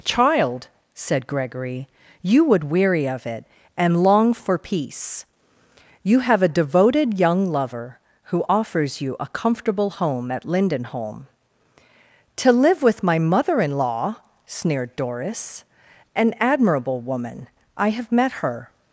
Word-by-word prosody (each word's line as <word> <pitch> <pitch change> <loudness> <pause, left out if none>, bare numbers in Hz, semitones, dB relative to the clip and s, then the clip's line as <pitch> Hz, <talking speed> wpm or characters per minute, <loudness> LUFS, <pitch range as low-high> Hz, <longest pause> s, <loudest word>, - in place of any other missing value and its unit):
"Child," 240 - +2 0.3
said 130 -3 -3
Gregory, 130 -1 -6 0.4
"you 240 - +6
would 210 - +4
weary 170 -1 +1
of 130 -2 -6
it, 115 -2 -8 0.3
and 175 -1 +2
long 210 +5 +5
for 190 -5 -2
peace. 170 -7 -7 0.8
You 235 +7 +4
have 235 -5 +3
a 185 - +6
devoted 195 - +3
young 180 +1 +2
lover, 125 -4 -5 0.2
who 175 -2 -2
offers 165 -11 0
you 135 -2 -5
a 140 - -6
comfortable 225 - -1
home 135 -11 -4
at 130 - -6
Lindenholm." 135 - -3 1.1
"To 255 -1 +5
live 305 +8 +4
with 230 -5 +3
my 170 -3 +2
mother 260 - +2
in 140 -2 -1
law!" 135 - -3 0.3
sneered 130 - -4
Doris. 135 - -7 0.5
"An 225 0 +2
admirable 175 - +1
woman. 120 -1 -8 0.3
I 205 - +1
have 235 +1 -5
met 250 +2 +2
her." - - -6
175 Hz, 135 wpm, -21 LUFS, -, 1.1 s, you